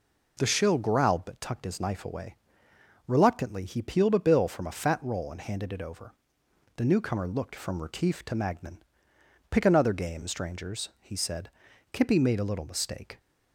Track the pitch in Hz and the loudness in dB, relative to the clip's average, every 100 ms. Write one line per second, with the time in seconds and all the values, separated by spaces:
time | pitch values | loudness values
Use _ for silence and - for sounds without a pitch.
0 | _ _ _ - 127 - 208 151 110 117 | _ _ _ -4 0 2 4 4 4 4
1 | 127 90 95 - - - 92 - 95 95 | 4 2 -2 -12 -8 -6 -6 -4 -4 -4
2 | - 85 90 - _ _ _ _ _ _ | -6 -8 -10 -16 _ _ _ _ _ _
3 | - 127 214 - 123 98 95 120 - 180 | 0 6 6 4 -6 -6 -6 -6 -2 2
4 | 202 214 160 151 87 - 85 - 147 151 | 4 4 6 4 4 -2 -8 -2 0 0
5 | 123 104 73 85 - 98 87 92 82 82 | -2 -4 -4 -8 -6 -4 -4 -6 -8 -10
6 | - _ _ _ _ _ _ - 120 202 | -18 _ _ _ _ _ _ -2 2 2
7 | - 107 90 113 - - - 90 78 - | 2 -2 -2 -4 -6 -10 -6 -6 -6 -2
8 | 180 - - 113 101 87 80 87 _ _ | -2 -2 -4 -4 -2 -4 -12 -16 _ _
9 | _ _ _ _ _ 226 202 170 120 92 | _ _ _ _ _ 2 6 6 4 0
10 | 85 82 87 - 87 87 90 113 - _ | -4 -6 -8 -6 -6 -6 -8 -8 -10 _
11 | _ 95 - 85 98 _ - - _ - | _ -6 -4 -6 -8 _ -20 -20 _ -2
12 | 247 202 127 107 101 95 76 - - - | 2 4 4 2 0 -4 -6 -8 -6 -8
13 | - - _ _ _ | -14 -20 _ _ _